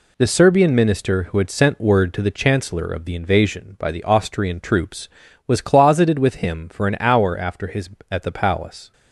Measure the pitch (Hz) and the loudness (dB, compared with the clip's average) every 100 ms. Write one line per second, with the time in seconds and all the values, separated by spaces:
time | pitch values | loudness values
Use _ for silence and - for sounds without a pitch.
0 | _ _ 123 - 185 185 180 120 113 98 | _ _ -2 4 4 6 2 4 2 0
1 | - 92 90 101 95 - 143 - 107 98 | -2 -4 -2 -2 -2 0 0 2 2 2
2 | 92 - 101 - 135 135 - 85 87 85 | 2 -2 -4 -2 0 0 -2 -6 -6 -8
3 | 85 87 85 101 104 90 - 98 78 85 | -8 -10 0 2 2 -2 -16 -10 -8 -8
4 | 95 107 - - 95 85 - 98 80 - | 0 0 0 -4 -4 -4 -2 -2 -2 -12
5 | - _ - _ - 123 - 139 139 156 | -18 _ -20 _ -4 -4 4 4 6 4
6 | 165 147 131 - 92 80 82 - 101 104 | 0 2 0 -2 -6 -6 -12 -4 -4 0
7 | 117 123 95 - 90 - 95 107 92 101 | 2 2 2 -2 -6 -8 -8 -8 -10 -18
8 | - 92 - - 101 82 - - - _ | -8 -6 -6 -2 -2 -2 -8 -18 -20 _
9 | _ | _